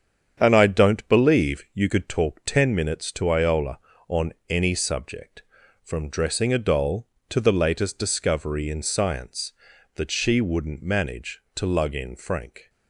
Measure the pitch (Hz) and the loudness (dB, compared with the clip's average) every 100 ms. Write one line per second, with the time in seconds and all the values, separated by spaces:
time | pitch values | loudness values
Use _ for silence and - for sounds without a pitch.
0 | _ _ _ _ 117 110 104 95 101 110 | _ _ _ _ 6 6 6 6 4 4
1 | - 110 135 151 73 69 - - 98 101 | 2 4 6 4 2 -4 -8 -4 0 0
2 | - - 78 - - 139 135 98 78 80 | -2 -2 -2 -4 -2 0 2 0 -2 -4
3 | - - 87 80 82 80 69 - _ _ | -8 -4 0 2 2 0 -2 -10 _ _
4 | _ 85 82 - _ 87 90 87 - 71 | _ -2 -2 -6 _ 0 0 -2 -4 -6
5 | - - - - _ _ _ _ - 82 | -8 -16 -18 -20 _ _ _ _ -8 -6
6 | 76 - 80 - 117 127 101 76 71 95 | -6 -4 -4 -2 -2 0 0 0 0 -4
7 | - _ _ 127 113 95 82 82 98 - | -8 _ _ 0 2 2 2 0 -4 -4
8 | 107 - 92 80 76 76 76 78 - - | -6 -4 -2 -2 -2 -4 -4 -6 -4 -2
9 | 98 67 62 - - _ - - _ - | -2 -4 -10 -12 -14 _ -20 -20 _ -10
10 | 78 - - 120 101 82 76 71 85 101 | -6 -2 0 0 0 -2 -4 -8 -4 -2
11 | 73 62 - - _ - 95 85 76 69 | -2 -8 -14 -18 _ -6 -2 0 -2 -4
12 | 64 64 - 85 57 - _ _ | -10 -14 -6 -6 -8 -20 _ _